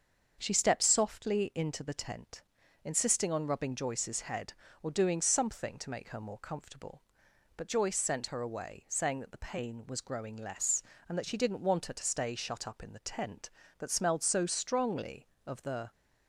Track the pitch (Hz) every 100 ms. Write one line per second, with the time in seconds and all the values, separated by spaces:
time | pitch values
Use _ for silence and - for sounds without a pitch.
0 | _ _ _ - - 202 - - - -
1 | 214 - 220 208 196 - 160 - 143 -
2 | - 113 - - _ _ _ _ 151 156
3 | - - 185 160 147 139 139 127 131 117
4 | - 113 - 110 104 - - - 160 151
5 | 185 170 - - 233 - 117 - - 120
6 | - 113 107 104 - 151 - 135 - -
7 | _ _ _ _ _ - 165 233 196 -
8 | - 135 120 127 120 110 - - _ -
9 | 151 135 117 - - 135 120 117 110 131
10 | - 123 110 110 110 92 - - - -
11 | - 175 - 214 240 190 185 175 - -
12 | - - 120 120 - 117 - - 107 107
13 | - - 202 - - - - _ 151 -
14 | 180 165 - 196 175 - - 254 247 202
15 | - 65 _ _ - 131 139 123 117 _
16 | _ _